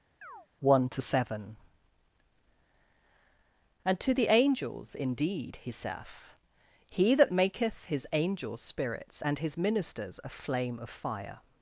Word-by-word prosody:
One 135 Hz, -2 st, +4 dB
to 130 Hz, -, -3 dB
seven. 110 Hz, -5 st, +4 dB, 2.3 s
And 185 Hz, 0 st, +1 dB
to 260 Hz, -, +2 dB
the 255 Hz, -3 st, +1 dB
angels 255 Hz, +4 st, +2 dB
indeed 145 Hz, +7 st, -4 dB
he -, -, -9 dB
saith: -, -, 0 dB, 0.5 s
He 205 Hz, +7 st, +2 dB
that 285 Hz, -7 st, +5 dB
maketh 195 Hz, +5 st, -1 dB
his 145 Hz, -4 st, -4 dB
angels 175 Hz, +4 st, -2 dB
spirits -, -, 0 dB
and 145 Hz, -1 st, -2 dB
his 155 Hz, 0 st, -2 dB
ministers 170 Hz, -, -2 dB
a 135 Hz, -, -11 dB
flame 125 Hz, -3 st, -5 dB
of 120 Hz, -, -12 dB
fire. -, -, -9 dB
155 Hz, 120 wpm, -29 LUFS, 125-195 Hz, 2.3 s, that